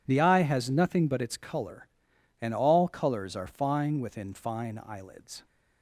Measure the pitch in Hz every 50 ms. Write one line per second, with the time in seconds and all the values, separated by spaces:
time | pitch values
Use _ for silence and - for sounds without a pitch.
0 | _ - 131 135 156 180 185 185 175 139 147 131 120 127 135 151 180 - - 180
1 | 165 147 139 123 127 117 - - - - - 156 110 87 - - - _ _ _
2 | _ _ _ _ _ _ _ _ 117 113 113 107 127 147 160 175 180 175 - -
3 | - 143 123 104 95 92 90 101 92 90 - - 139 139 143 147 147 147 151 143
4 | 123 104 - 113 101 98 98 - - 117 113 113 117 117 107 110 - 110 107 98
5 | 95 92 - 85 _ - - - _ _ _ _ _ _ _ _